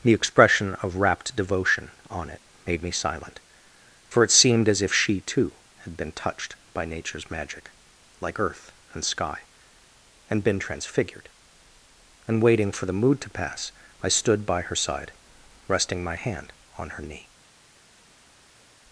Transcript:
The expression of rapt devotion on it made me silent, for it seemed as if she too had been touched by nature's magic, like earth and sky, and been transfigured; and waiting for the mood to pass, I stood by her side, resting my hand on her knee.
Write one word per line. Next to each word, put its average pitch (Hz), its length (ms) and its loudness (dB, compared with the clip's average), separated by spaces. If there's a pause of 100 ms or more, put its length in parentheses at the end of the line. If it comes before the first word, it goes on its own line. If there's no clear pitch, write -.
The 117 100 6
expression 101 680 4
of 92 160 -6
rapt 95 380 0
devotion 92 560 -2 (180)
on 87 220 -8
it - 100 -16 (240)
made 85 160 -2
me 87 80 -6
silent, - 500 -6 (680)
for 120 160 4
it 104 80 4
seemed 117 360 6
as 101 140 4
if 95 100 0
she 98 300 2
too - 320 0 (260)
had 82 180 -16
been 78 160 -8
touched - 420 -8 (180)
by 85 120 -4
nature's 82 460 -10
magic, 76 400 -10 (500)
like 85 180 -6
earth - 320 -4 (220)
and 80 100 -8
sky, - 380 -4 (920)
and 107 100 0
been 98 200 2
transfigured; - 680 -6 (1000)
and 113 120 0
waiting 110 300 4
for - 160 -6
the 92 60 -4
mood 127 300 2
to - 60 -14
pass, - 440 -8 (280)
I - 60 -4
stood 104 400 2
by 90 140 0
her - 160 -8
side, 71 340 -4 (560)
resting 90 380 -2
my 82 100 -6
hand 90 380 -8 (240)
on 80 140 -10
her - 120 -12
knee. 76 260 -16 (1600)